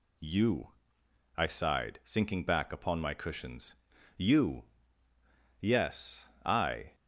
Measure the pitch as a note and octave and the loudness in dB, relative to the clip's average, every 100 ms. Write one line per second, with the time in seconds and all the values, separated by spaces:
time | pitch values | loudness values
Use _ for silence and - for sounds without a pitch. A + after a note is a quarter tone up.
0 | _ _ D#2 F#2 A2+ D2+ - _ _ _ | _ _ 0 4 4 2 -4 _ _ _
1 | _ _ _ - E2 - D#2+ C2+ A1 - | _ _ _ -2 -2 0 0 0 -4 -10
2 | - A2 G#2 F#2 E2+ E2 C#2 D2+ - E2+ | -2 0 0 0 2 0 0 -6 -2 -2
3 | D2+ D2 E2+ D2+ B1+ B1 - - _ _ | -2 -4 -6 -8 -10 -12 -14 -20 _ _
4 | - - F#2 D3+ G2+ B1+ - _ _ _ | -20 -2 4 4 4 -2 -12 _ _ _
5 | _ _ _ _ _ _ G2+ A#2+ E2+ - | _ _ _ _ _ _ 2 2 2 -2
6 | - - - - - G#2 D#2 A1+ A1+ _ | -6 -8 -16 -8 0 0 0 -4 -10 _